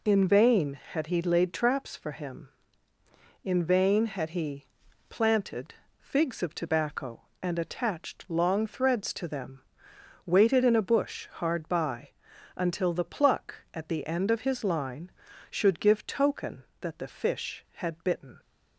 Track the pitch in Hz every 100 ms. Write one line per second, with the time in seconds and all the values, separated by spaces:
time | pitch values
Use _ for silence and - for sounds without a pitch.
0 | - 202 185 202 240 220 147 139 - 165
1 | 151 170 170 175 180 - 240 269 - -
2 | 156 127 143 120 - _ _ _ _ _
3 | _ _ - _ 190 180 160 185 190 208
4 | 226 196 156 170 151 143 _ _ - _
5 | _ - 220 220 - 123 135 - _ _
6 | - 269 302 - 165 - 165 160 151 -
7 | 131 117 _ _ 180 170 165 - 240 165
8 | - - - 165 175 196 220 - 262 240
9 | - - 165 143 127 135 _ _ - -
10 | - - - 180 220 262 247 226 190 233
11 | - - - - 165 170 156 175 151 120
12 | 147 _ _ - - - 180 - 180 165
13 | 170 - 277 185 - - _ 165 - 160
14 | - 170 196 226 269 262 202 165 135 131
15 | 180 _ - - - - 202 165 208 214
16 | - - 285 285 117 - - _ 170 -
17 | 135 - 208 127 - - _ - 170 156
18 | - - 131 95 _ _ _